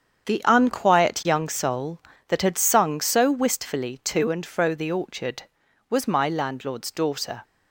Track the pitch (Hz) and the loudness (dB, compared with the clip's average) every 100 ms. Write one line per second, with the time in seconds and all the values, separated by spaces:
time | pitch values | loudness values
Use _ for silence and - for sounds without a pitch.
0 | _ _ - 220 - 240 247 - 202 175 | _ _ -4 0 4 6 4 2 4 6
1 | 175 - 175 156 156 - 139 127 143 170 | 4 0 0 0 0 -2 -2 -2 -6 -10
2 | - _ _ 170 185 175 - 226 170 151 | -20 _ _ 0 0 0 2 4 2 -2
3 | - 233 262 262 262 - - 139 123 127 | 0 2 2 2 0 -2 -6 -6 -6 -8
4 | - 175 160 165 170 - 165 156 156 185 | -4 -2 0 -2 -6 0 0 0 -4 -4
5 | - - 127 123 - _ _ _ _ 254 | -6 -8 -10 -10 -20 _ _ _ _ -2
6 | 254 151 143 160 135 131 139 120 - - | 0 0 0 -2 -4 -6 -8 -8 -10 -2
7 | 160 139 - 117 - _ _ | -2 -2 -8 -10 -14 _ _